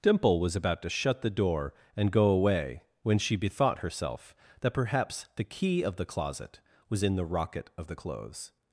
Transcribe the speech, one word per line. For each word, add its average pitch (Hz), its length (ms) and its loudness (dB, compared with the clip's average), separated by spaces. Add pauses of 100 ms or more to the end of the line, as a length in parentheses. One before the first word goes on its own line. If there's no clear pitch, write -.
Dimple 123 380 4
was 87 160 0
about 87 260 -2
to 87 80 -8
shut - 320 -2
the 117 80 -2
door 87 440 -2 (220)
and 101 160 2
go 107 140 6
away, 92 580 4 (200)
when 107 140 4
she 107 180 0
bethought 104 440 0
herself - 560 -8 (260)
that 127 120 -2
perhaps 127 600 -2
the 113 80 -4
key 180 400 -2
of 95 120 -2
the 90 100 -4
closet - 540 -6 (300)
was 101 140 0
in 98 120 2
the 92 100 0
rocket 82 520 -4
of 80 100 -10
the 82 80 -10
clothes. 57 580 -10 (220)